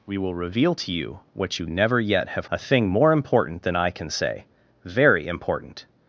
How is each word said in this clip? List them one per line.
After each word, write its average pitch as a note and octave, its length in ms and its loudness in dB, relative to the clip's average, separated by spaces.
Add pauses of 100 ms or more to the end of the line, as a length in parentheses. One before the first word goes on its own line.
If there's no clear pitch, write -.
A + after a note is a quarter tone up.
We G2+ 120 -4
will F#2+ 180 -2
reveal G#2 400 0
to - 160 -10
you D#2 280 -6 (140)
what - 260 -4
you F2 60 -6
never G#2 340 2
yet G#2 300 0
have - 200 -6
a F2 80 -2
thing A#2+ 300 2
more A#2+ 240 4
important F#2 500 2
than F2 140 -2
I F2 140 2
can E2 200 -8
say A1 360 -4 (380)
very F#2 440 4
important!" - 600 -6 (220)